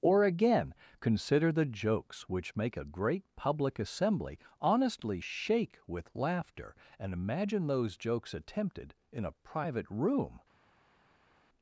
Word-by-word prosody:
Or 195 +4 +8
again, 215 +4 +5 0.3
consider 140 +7 +4
the 160 0 +3
jokes 110 -4 -2
which 90 -2 -4
make 110 +2 -1
a - - -6
great 105 - -1
public 140 -1 0
assembly 180 - 0 0.2
honestly 205 - +2
shake 215 - 0
with 85 +5 -9
laughter, 170 +7 -3 0.2
and 95 - -6
imagine 170 - -1
those 120 -9 0
jokes 115 0 -2
attempted 210 -3 -5 0.2
in - - -5
a - - -6
private - - -4
room! 180 - 0
140 Hz, 125 wpm, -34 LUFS, -, 0.3 s, Or